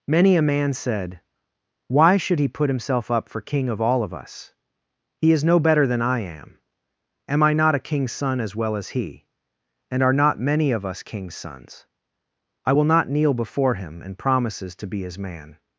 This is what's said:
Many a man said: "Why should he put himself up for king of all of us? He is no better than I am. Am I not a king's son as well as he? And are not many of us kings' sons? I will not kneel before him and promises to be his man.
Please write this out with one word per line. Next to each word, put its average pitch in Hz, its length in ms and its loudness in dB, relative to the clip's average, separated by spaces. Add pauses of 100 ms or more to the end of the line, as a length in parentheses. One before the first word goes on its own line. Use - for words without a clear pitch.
Many 180 280 4
a 165 60 4
man 143 320 2
said: 95 480 -4 (680)
"Why 160 300 4
should 175 220 0
he 143 80 2
put 139 220 -2
himself 127 400 -2
up 117 200 -2
for 113 100 -8
king 131 300 -2
of 107 100 -4
all 117 240 2
of 90 100 -6
us? - 400 -16 (680)
He 160 100 4
is 151 120 2
no 165 160 4
better 151 280 4
than 120 140 0
I 123 180 0
am. 82 380 -10 (680)
Am 147 140 2
I 151 120 4
not 156 220 2
a 135 40 -2
king's 139 320 -2
son 131 300 -2
as 104 140 -6
well 110 200 0
as 101 140 -6
he? 85 360 -6 (640)
And 127 140 0
are 131 80 4
not 147 280 2
many 147 320 0
of 104 140 -2
us 92 160 -6
kings' - 340 -10
sons? 65 500 -16 (800)
I 135 80 2
will 151 120 4
not 160 240 2
kneel 147 260 2
before 120 420 0
him 85 260 -10
and 95 160 -10
promises 120 580 -2
to 104 120 -10
be 98 140 -6
his 90 160 -8
man. 80 420 -10 (180)